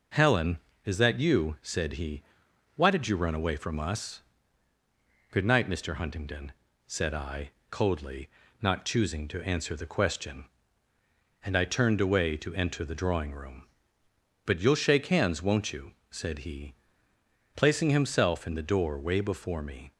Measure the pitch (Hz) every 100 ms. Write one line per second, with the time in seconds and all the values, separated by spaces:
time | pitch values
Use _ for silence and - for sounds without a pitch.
0 | _ - 151 98 80 85 _ _ - 92
1 | 120 117 160 120 78 76 - - 78 71
2 | 80 73 _ _ _ _ _ - 180 190
3 | 107 92 85 78 82 76 85 78 78 110
4 | - - _ _ _ _ _ _ _ _
5 | _ _ _ 104 95 123 101 87 - 78
6 | 80 80 71 73 69 - _ _ _ -
7 | 80 76 71 71 69 _ _ - 104 87
8 | 67 67 - _ _ _ 98 92 - 120
9 | 95 78 76 90 90 87 - 73 78 -
10 | 95 - - 67 - _ _ _ _ _
11 | _ _ _ _ 101 92 90 - 120 101
12 | 95 98 82 78 - 85 90 - 78 80
13 | 92 87 73 69 67 65 - _ _ _
14 | _ _ _ _ - 87 107 151 - 143
15 | - 180 98 78 95 107 - 69 71 _
16 | _ - 87 73 67 71 71 - _ _
17 | _ _ _ _ _ - 147 151 160 143
18 | 135 - 95 82 - 80 78 98 80 71
19 | 78 95 101 92 - 82 71 67 71